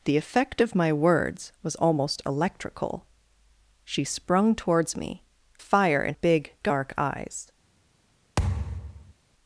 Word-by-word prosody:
The 145 0 +3
effect 250 - +1
of 235 - +2
my 170 -5 +3
words 165 +3 +2
was 160 - -4
almost 150 -4 +1
electrical. 170 +7 -4 0.8
She - - -2
sprung 190 +9 +2
towards 165 -5 +1
me, - - -9 0.3
fire 185 -8 +3
in 145 - -3
big, 160 -1 +1
dark 135 -1 -1
eyes. - - -4
165 Hz, 110 wpm, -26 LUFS, 145-185 Hz, 0.8 s, The